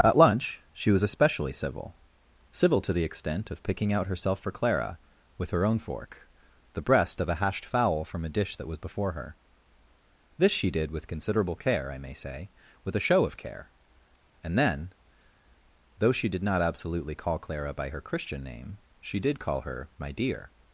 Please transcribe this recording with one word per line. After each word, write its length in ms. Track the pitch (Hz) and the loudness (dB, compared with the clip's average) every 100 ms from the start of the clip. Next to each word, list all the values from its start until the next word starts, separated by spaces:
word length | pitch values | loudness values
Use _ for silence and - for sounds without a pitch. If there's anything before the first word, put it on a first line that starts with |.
At 140 | 110 127 | 6 8
lunch 460 | 156 110 - - - | 8 6 -2 -10 -18
she 160 | - - | -2 4
was 140 | 98 | 6
especially 500 | 101 - 151 - 69 | 4 4 2 2 -4
civil, 420 | - 71 - - - - _ _ _ _ | -2 -4 -6 -12 -14 -20 _ _ _ _
civil 300 | - 180 127 | 2 4 4
to 120 | - | 2
the 100 | 87 | 0
extent 480 | 80 - 78 82 - | 0 -2 -4 -4 -4
of 100 | 90 | -6
picking 320 | - 95 104 | -4 -2 0
out 140 | 104 92 | 0 0
herself 320 | 90 95 95 | -2 -2 -2
for 120 | 101 | -4
Clara, 460 | - 120 82 55 87 - _ _ - | -2 0 0 -2 -8 -18 _ _ -8
with 140 | 87 | -2
her 120 | 87 | 2
own 140 | 101 113 | 2 2
fork, 500 | - 58 55 - - _ _ _ _ | -2 -8 -10 -18 -20 _ _ _ _
the 100 | - | -6
breast 380 | 80 127 87 - | 4 4 4 0
of 80 | 82 | 0
a 80 | 85 | 2
hashed 300 | 98 - - | 0 -2 -2
fowl 400 | 123 117 78 78 | 2 2 2 -2
from 180 | 87 | -6
a 120 | 80 104 | -2 0
dish 200 | 95 - | -2 -4
that 120 | 78 | -8
was 100 | 80 | -8
before 340 | 87 - 98 | -6 -4 -4
her. 240 | 76 65 - _ _ _ _ _ _ _ _ _ - | -4 -10 -14 _ _ _ _ _ _ _ _ _ 2
This 160 | 196 | 2
she 160 | - 92 | 4 0
did 200 | 80 76 | 2 0
with 180 | 78 - | -4 -6
considerable 480 | 80 - 107 90 82 | -6 0 2 2 0
care, 360 | 131 101 67 | 0 0 -2
I 60 | 67 | -8
may 160 | 67 | -10
say, 360 | 71 71 67 90 _ - - - | -10 -10 -10 -12 _ -20 -10 -4
with 100 | 98 | -2
a 100 | - | 4
show 200 | 180 110 | 4 4
of 100 | - | -2
care; 360 | - - - _ _ _ _ _ _ _ | -12 -14 -18 _ _ _ _ _ _ _
and 160 | 82 95 | -2 2
then, 360 | 139 71 85 - _ _ _ _ _ _ _ _ _ - | 2 0 -8 -14 _ _ _ _ _ _ _ _ _ 0
though 160 | 113 | 2
she 160 | 127 107 | 2 -2
did 140 | 87 | 0
not 180 | 101 92 | 0 2
absolutely 540 | 85 - 85 85 73 78 | 2 0 -4 -4 -4 -4
call 220 | 85 80 | -2 -2
Clara 360 | - 76 71 | -4 -6 -4
by 160 | 69 69 | -6 -6
her 100 | 71 | -8
Christian 420 | - 165 - 69 | -6 -8 -6 -8
name, 360 | 67 58 62 104 _ _ | -8 -12 -14 -16 _ _
she 180 | - 104 | -6 -2
did 180 | 135 143 | -2 -2
call 240 | - 67 | -4 -4
her 280 | 67 62 67 - | -4 -10 -10 -10
"my 140 | 73 | -10
dear." 380 | - 127 65 50 _ _ | -4 -4 -4 -10 _ _